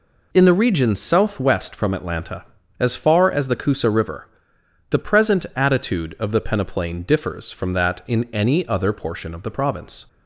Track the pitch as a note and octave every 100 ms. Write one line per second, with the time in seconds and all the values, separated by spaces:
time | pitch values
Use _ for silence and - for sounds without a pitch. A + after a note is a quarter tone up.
0 | _ _ _ F#3 F3+ F3+ A#3+ E3+ A#2+ G2+
1 | - F3 G#3 - C3 G2 - - G2+ F#2+
2 | F2 E2+ D#2+ - - _ _ _ A#2+ -
3 | D#3 E3+ F#3 D3 C3 B2 - C3+ A2+ G#2+
4 | G#2+ D2 - _ _ _ _ _ _ D3
5 | - G#3 A3 F#3+ - B2+ C#3 C3 - F2
6 | D#2+ - G#2 G#2+ - G#2+ F#2+ - E2+ E2+
7 | F2 D#3 - - - - F#2 F#2 F2 F2+
8 | - A#2 A#2+ G#2+ A2 D#3 E3+ G2+ F#2+ G#2+
9 | E2 F2 D#2+ E2 A2 - C#3+ F#2 C#2 -
10 | - _